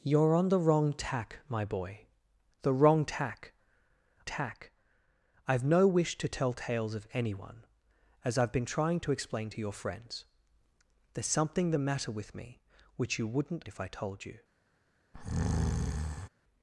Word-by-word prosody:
"You're 150 +2 +6
on 175 +3 +4
the 195 - +6
wrong 155 -4 +4
tack, 130 -6 -5
my 110 -6 -2
boy, 100 +2 -7 0.6
the 140 - +4
wrong 150 +3 +7
tack - - -5 0.7
tack. - - -6 0.8
I've 130 -1 +2
no 175 +7 +7
wish 180 -3 +3
to 150 - -2
tell 130 -4 -1
tales 115 -3 -3
of 110 0 -8
anyone, 115 -1 -5 0.6
as 125 -1 -1
I've 120 -3 +3
been 125 -3 0
trying 160 +6 +1
to 145 - -1
explain 110 -4 -3
to 110 +2 -10
your 105 -2 -4
friends. 110 +2 -8 0.9
There's - - -3
something 155 +3 +2
the 160 - +2
matter 140 -3 -1
with 105 -2 -9
me 125 0 -14 0.4
which 125 -2 -1
you 115 - -1
wouldn't 145 +8 -3
if 105 -1 -12
I 95 - -5
told 100 0 -8
you." - - -14
130 Hz, 150 wpm, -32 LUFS, 110-155 Hz, 0.9 s, wrong